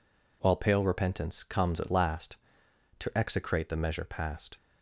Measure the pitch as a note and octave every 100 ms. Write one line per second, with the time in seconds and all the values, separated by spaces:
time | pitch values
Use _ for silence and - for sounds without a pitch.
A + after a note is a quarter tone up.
0 | _ _ _ _ G2 F2+ - G2+ G2 F2
1 | F#2 F#2 E2 - - - F2+ D#2+ - F#2
2 | E2+ D#2 - - _ _ _ _ _ _
3 | - A2 - - - E2+ D#2+ D#2+ D#2+ D#2
4 | E2 - D#2 D2 - - _ _